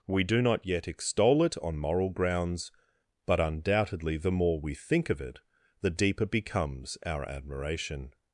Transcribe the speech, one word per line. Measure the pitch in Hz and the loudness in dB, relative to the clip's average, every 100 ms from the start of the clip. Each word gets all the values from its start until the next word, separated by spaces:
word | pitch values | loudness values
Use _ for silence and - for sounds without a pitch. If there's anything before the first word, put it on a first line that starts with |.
| - | 0
We | 95 | 0
do | 92 117 | 4 4
not | 123 110 | 4 2
yet | 92 87 87 | 0 -2 -4
extol | 80 - - 110 147 | -8 -4 4 6 6
it | 170 - | 2 0
on | 82 76 | -4 -2
moral | 73 87 95 | 0 0 0
grounds, | 87 90 87 87 87 - _ _ _ _ _ - | 0 0 0 -2 -4 -8 _ _ _ _ _ 0
but | 85 | 2
undoubtedly, | 80 78 87 104 104 85 80 80 | 2 0 0 2 0 -2 -2 0
the | 90 | 0
more | 90 87 80 | 4 2 2
we | 76 | -4
think | 71 - 165 165 | -8 0 0 2
of | 71 | -4
it, | 65 - _ _ _ _ | -4 -12 _ _ _ _
the | 98 | -2
deeper | 82 101 95 | 2 0 2
becomes | 104 117 - 101 76 67 64 - | 0 -2 -2 -2 -2 -6 -10 -10
our | - 76 - | -6 -4 -6
admiration. | 69 69 67 73 80 - 73 67 _ _ | -8 -8 -6 -4 -4 -6 -8 -10 _ _